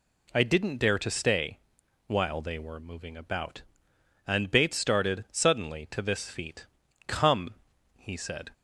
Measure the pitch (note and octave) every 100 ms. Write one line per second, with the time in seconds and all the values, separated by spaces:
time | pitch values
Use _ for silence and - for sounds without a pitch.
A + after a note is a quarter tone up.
0 | _ _ _ B2+ A#2+ F3 G3 B2+ A2 G2+
1 | G#2+ - B2+ G2 D2 - _ _ _ _
2 | - G2+ F2 D#2 D#2+ D#2+ D#2+ D#2+ E2 E2+
3 | E2 D#2+ D#2+ F#2 D#2+ - - _ _ _
4 | _ _ - G2+ G2 B2 D#3+ - - G#2
5 | F#2+ F#2+ - - E3 C#3 D#2+ D#2 D#2 -
6 | G2+ G2+ - - D#2+ - - _ _ _
7 | - - D#3 A#2+ F2 - _ _ _ _
8 | - F2+ - D#2 - _